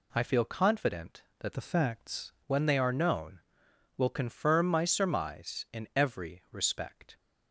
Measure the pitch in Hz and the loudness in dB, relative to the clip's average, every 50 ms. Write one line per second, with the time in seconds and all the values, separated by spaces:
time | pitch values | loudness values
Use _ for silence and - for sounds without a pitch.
0 | _ _ - 120 120 - - 120 110 _ - - 180 202 226 208 - 117 90 85 | _ _ -2 -2 0 2 2 2 2 _ 0 2 2 2 2 2 -2 -2 -2 -2
1 | 82 85 _ - _ _ _ _ - 101 - 131 - - - 170 147 123 113 _ | -10 -12 _ -20 _ _ _ _ -8 -6 -6 -6 -6 -2 0 2 2 2 0 _
2 | _ - - - - - _ _ _ - 135 143 151 151 143 135 127 123 123 135 | _ -10 -10 -10 -10 -14 _ _ _ -2 0 2 2 2 2 2 2 2 2 2
3 | 165 175 120 82 78 80 92 90 _ _ _ _ _ _ _ _ _ _ _ - | 2 2 0 0 -4 -10 -16 -20 _ _ _ _ _ _ _ _ _ _ _ 0
4 | 127 123 _ - 127 117 - - - 151 156 165 175 180 175 160 170 175 - - | 0 0 _ -2 -4 -4 -6 0 2 4 4 4 4 4 2 2 2 0 0 0
5 | 196 185 139 90 78 76 73 - - - - - - _ - 113 110 - _ 135 | 0 0 2 0 -2 -4 -8 -10 -12 -12 -10 -12 -12 _ -10 -10 -10 -2 _ 2
6 | 147 131 - 95 87 80 90 92 _ _ - 101 - - - - 85 - _ _ | 2 2 0 -8 -8 -8 -10 -14 _ _ -6 -2 -2 -2 -2 -4 -8 -10 _ _
7 | - - - _ _ _ _ _ _ _ | -20 -20 -20 _ _ _ _ _ _ _